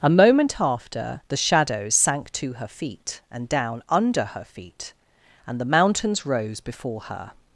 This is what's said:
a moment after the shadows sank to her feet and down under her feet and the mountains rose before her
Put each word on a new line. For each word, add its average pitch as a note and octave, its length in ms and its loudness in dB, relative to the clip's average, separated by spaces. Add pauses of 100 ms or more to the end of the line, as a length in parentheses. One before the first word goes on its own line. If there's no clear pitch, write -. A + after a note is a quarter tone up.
a D3+ 60 4
moment A#3+ 500 6
after B2 680 -4
the C#3 100 -4
shadows A#2 560 0
sank - 380 0
to C3 220 -8
her A#2 140 -10
feet - 640 -10
and A#2+ 180 -10
down A#2+ 400 -2
under G3 380 2
her G2 200 -12
feet - 500 -16 (500)
and A#2+ 160 -6
the B2 100 0
mountains G3+ 540 2
rose A2+ 340 -2
before A#2 420 -10
her F#2 320 -12 (220)